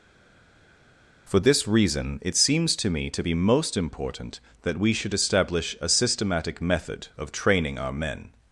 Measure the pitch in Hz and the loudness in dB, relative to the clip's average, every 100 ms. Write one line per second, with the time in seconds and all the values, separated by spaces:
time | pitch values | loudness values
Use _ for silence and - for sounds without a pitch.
0 | _ _ _ _ _ _ _ _ _ _ | _ _ _ _ _ _ _ _ _ _
1 | - _ - 98 117 143 - 110 98 71 | -20 _ 0 4 6 4 4 4 4 0
2 | 65 69 92 - - 156 165 - 101 80 | -4 -6 -4 0 2 2 0 0 0 -2
3 | 69 - 85 82 95 135 160 104 80 - | -4 -4 -2 2 4 4 2 -4 -4 -4
4 | 67 - 58 - _ _ 87 82 110 107 | -8 -8 -14 -14 _ _ -6 0 0 0
5 | 107 95 - 101 85 85 - - 85 - | -2 -2 2 2 2 0 -4 -6 0 2
6 | 120 - 101 85 82 - 85 85 - - | 2 0 0 0 -2 -4 0 0 -2 -12
7 | - - 73 - - 95 76 65 65 69 | -12 -12 -10 -2 2 2 2 -4 -6 -4
8 | 78 50 50 _ _ | -6 -6 -14 _ _